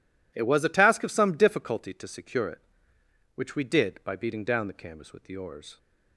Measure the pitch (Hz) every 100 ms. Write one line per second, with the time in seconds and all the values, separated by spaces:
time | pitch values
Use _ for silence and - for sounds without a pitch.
0 | _ _ _ - 113 147 156 - 208 220
1 | 208 - 202 156 208 - - 113 - -
2 | 98 - - 131 95 - _ _ _ _
3 | _ _ _ - 127 - 127 160 101 -
4 | - 95 117 107 101 120 101 - 90 80
5 | - - - 95 90 73 - - _ _
6 | _